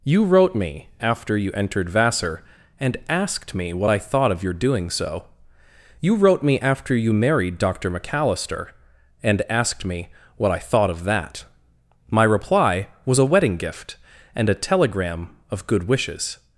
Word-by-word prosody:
You 185 +10 +3
wrote 185 - +5
me 85 -8 -5
after 115 -1 -1
you 100 -2 -2
entered 100 -2 -3
Vassar 110 -4 +1 0.4
and 130 -3 -2
asked 180 +5 -2
me 90 -3 -5
what 105 +4 0
I 105 -1 +4
thought 105 +5 +1
of 90 -1 -4
your 95 -2 -2
doing 90 -1 -1
so. - - -4 0.7
You 195 +8 +2
wrote 195 -4 +5
me 140 -3 +2
after 135 0 0
you 115 -1 +1
married 95 -6 +1
Doctor 95 -1 -1
McAllister, 90 - -3 0.5
and 105 0 +2
asked 115 -2 -1
me 90 -2 -7 0.3
what - - +1
I - - 0
thought 100 -2 +1
of 85 -1 -7
that. 100 -4 -3 0.6
My 110 0 +4
reply 105 - +3 0.2
was 130 +1 +3
a 135 - +7
wedding 170 - +4
gift 85 - -9 0.4
and 110 -3 0
a 100 - +3
telegram 95 - -1 0.2
of - - -8
good - - +1
wishes. 130 - -2
105 Hz, 165 wpm, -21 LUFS, 95-135 Hz, 0.7 s, a